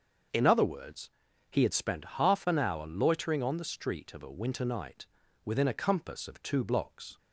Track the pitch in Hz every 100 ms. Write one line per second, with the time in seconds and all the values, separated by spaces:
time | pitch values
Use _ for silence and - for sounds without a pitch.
0 | _ _ _ 117 135 233 110 69 67 78
1 | - _ _ _ _ 143 117 - - 82
2 | - - 160 196 - 160 110 80 78 85
3 | 139 160 - 151 123 165 170 - 131 82
4 | - 76 69 71 120 127 123 117 69 -
5 | - _ _ _ - 113 139 - - 190
6 | - 65 - - - 139 113 120 - -
7 | - - _